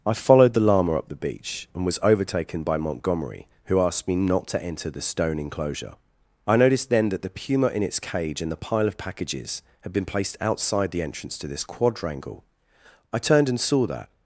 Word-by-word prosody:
I 105 - +1
followed 125 +2 +8
the - - +5
llama 95 -7 +4
up - - -7
the - - -6
beach, - - -7
and 90 +1 -4
was 90 -2 -1
overtaken 95 -6 +1
by 80 0 0
Montgomery, 80 +2 -4 0.2
who 95 - +2
asked 90 -1 0
me 90 - 0
not 95 0 +1
to - - -3
enter 85 -3 -6
the - - -11
stone 80 -2 -1
enclosure. 75 0 -6 0.5
I 105 +2 +5
noticed 130 +1 +5
then 110 -3 +4
that 95 -2 -4
the 95 - -6
puma 130 +7 0
in 105 -4 -2
its 95 - -1
cage 80 -4 -5
and 80 -1 -4
the 80 - -6
pile 110 -1 0
of 100 - -5
packages - - -6 0.2
had - - -12
been 100 -1 -1
placed 100 +1 -3
outside 100 -2 0
the 85 -1 -4
entrance 75 - -8
to - - -9
this 70 0 -5
quadrangle. 85 - -3 0.7
I 110 - 0
turned 145 +3 +5
and 125 -1 0
saw 130 +1 +3
that - - -9
95 Hz, 205 wpm, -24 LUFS, 85-110 Hz, 0.7 s, followed